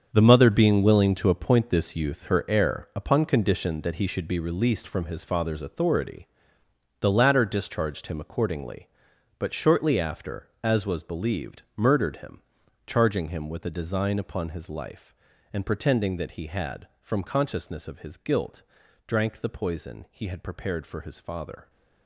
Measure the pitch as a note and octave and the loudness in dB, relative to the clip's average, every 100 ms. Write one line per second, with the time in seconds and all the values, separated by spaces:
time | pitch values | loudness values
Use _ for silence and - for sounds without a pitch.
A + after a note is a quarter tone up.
0 | _ A2 A2 B2 B2 G#2+ G#2+ G2+ G2+ G#2+ | _ 6 10 10 8 8 6 6 6 6
1 | G2 F#2+ G#2 F2 - A#2+ A2+ E2+ - E2 | 4 4 2 2 2 2 4 0 0 -4
2 | D2 - - F2+ - G#2+ D#2+ - - G2+ | -4 -6 -2 -2 0 0 0 -2 -8 -10
3 | - C#3 D#3 B2 G2+ F2+ F#2 D#2 E2+ D#2+ | 0 0 2 2 2 0 -2 -4 -6 -4
4 | G2 - E2 F2+ E2 F2 A#2+ A2 - G2 | -4 -4 -4 -4 -4 -2 0 -2 -4 -6
5 | E2 D#2+ - F2 D#2+ D#2 C#2 - E3+ G#2+ | -6 -8 -4 -2 -2 -6 -10 -4 0 0
6 | C2+ - - _ _ _ _ _ _ _ | -2 -12 -20 _ _ _ _ _ _ _
7 | G#2 G2+ C3 C#3 G#2+ G2+ - - D#2 C#2+ | 2 4 4 4 0 -2 -6 -6 -6 -6
8 | - D#2+ - - G#2+ D#2 B1+ G1+ - _ | -8 -8 -6 -4 -2 -4 -8 -14 -18 _
9 | _ _ _ _ G2+ - D#3 E3 D#3 A2 | _ _ _ _ -8 0 2 2 2 0
10 | D#2+ C#2+ D#2+ G#1+ _ _ A2+ A2+ G2 E2+ | -2 -6 -12 -14 _ _ 0 0 0 -6
11 | - E2+ A2+ F#2 A1+ - _ - A2+ C#3+ | -6 -6 -2 -4 -6 -14 _ 0 2 2
12 | E2+ - - G1+ _ _ _ _ - A#2+ | 0 -6 -16 -18 _ _ _ _ -4 2
13 | A#2 F#2+ D#2 E2+ D2+ E2 F2 E2 E2 F#2+ | 2 0 -4 -6 -6 -8 -6 -6 -4 -2
14 | G2 G2+ F#2+ F#2+ E2 E2 D#2+ D#2 A1 - | 0 -2 -4 -6 -6 -8 -10 -10 -10 -14
15 | _ _ _ _ _ G#2 - G#2 C#3+ B2 | _ _ _ _ _ -6 -2 0 2 2
16 | G2+ F2 C#2 - D#2 F#2+ D2+ G1+ G1+ _ | 0 -2 -6 -8 -8 -6 -6 -8 -16 _
17 | - G#2 F2+ C#3 C#3+ F2 - D#2+ - C#2 | -6 -6 -2 -2 -2 -4 -8 -12 -12 -14
18 | D2+ - - C3 C#2 - _ _ _ _ | -16 -12 -2 -2 -2 -14 _ _ _ _
19 | - A2+ A2 - A#2 - F#2+ E2+ - A1 | -4 -2 -2 -4 -8 -4 -6 -4 -10 -14
20 | - _ G2 F2+ - F2 G2 E2+ D2 D#2+ | -18 _ -8 -8 -10 -8 -6 -6 -6 -12
21 | D2+ - - E2+ D#2 - _ _ _ _ | -12 -14 -10 -10 -10 -14 _ _ _ _